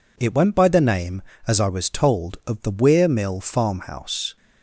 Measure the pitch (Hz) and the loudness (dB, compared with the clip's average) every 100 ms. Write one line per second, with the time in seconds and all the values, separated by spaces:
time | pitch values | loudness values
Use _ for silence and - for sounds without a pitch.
0 | _ _ 120 131 196 196 185 175 131 95 | _ _ -2 2 2 4 4 4 4 0
1 | 87 92 - - - 113 101 92 - - | -4 -10 -12 -8 -2 0 0 -2 -6 0
2 | 147 104 85 - - 107 110 98 131 160 | 0 0 -6 -12 -10 -6 -6 2 4 4
3 | 175 120 98 92 - - 110 92 - 73 | 4 0 -2 -6 -4 -2 -2 -4 -10 -14
4 | - - - - _ _ | -10 -10 -10 -12 _ _